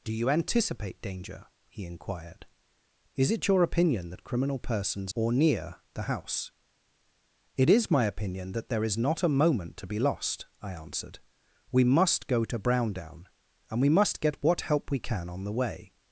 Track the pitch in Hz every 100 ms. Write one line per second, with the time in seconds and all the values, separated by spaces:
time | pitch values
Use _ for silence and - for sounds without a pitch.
0 | - 110 117 156 165 240 - 135 101 -
1 | 107 92 90 85 - _ _ - 87 87
2 | - 87 82 - - _ _ _ _ _
3 | _ - 135 180 - 190 175 - 175 107
4 | 85 87 - 123 135 135 - 110 95 101
5 | 95 - 113 123 160 104 80 76 _ -
6 | 101 117 - - - _ _ _ _ _
7 | _ _ _ _ _ - 131 226 214 143
8 | 110 - 101 92 92 110 - 113 110 107
9 | 123 151 170 139 165 123 85 - 85 107
10 | 135 95 - - - _ 101 85 80 -
11 | - - _ _ _ _ _ 127 123 143
12 | 180 - - 120 113 113 120 123 113 90
13 | 80 78 87 _ _ _ _ 113 139 165
14 | 208 - 151 - 151 175 - 151 - 135
15 | - 101 87 90 98 113 123 85 - _
16 | _